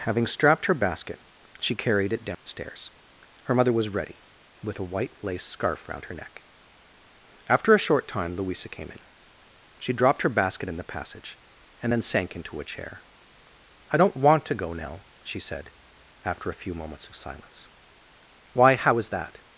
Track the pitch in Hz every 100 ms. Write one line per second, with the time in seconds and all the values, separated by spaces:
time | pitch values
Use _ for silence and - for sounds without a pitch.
0 | - 110 117 - 147 156 - 151 98 85
1 | - - - - - - - 113 127 101
2 | 98 113 - 90 - - 78 - - -
3 | - - - - - 127 127 113 107 98
4 | 78 - - - - - 107 101 92 95
5 | 117 - 101 90 - - 98 76 - 76
6 | - - - - - - - - - -
7 | - - - - - 123 - 214 - 143
8 | - 110 87 87 95 90 - - 78 -
9 | - - - - - - - - - 123
10 | 127 143 165 107 95 - 92 82 - 78
11 | - - - - - - - - 117 117
12 | - 113 90 87 - 76 76 - - -
13 | - - - - - - - - - 147
14 | - 131 135 156 - 117 87 85 76 87
15 | - - - 101 - 71 - - - -
16 | - - - 87 95 - 98 82 78 73
17 | - - 69 67 - - - - - -
18 | - - - - - 123 127 127 - 117
19 | 107 95 78 - -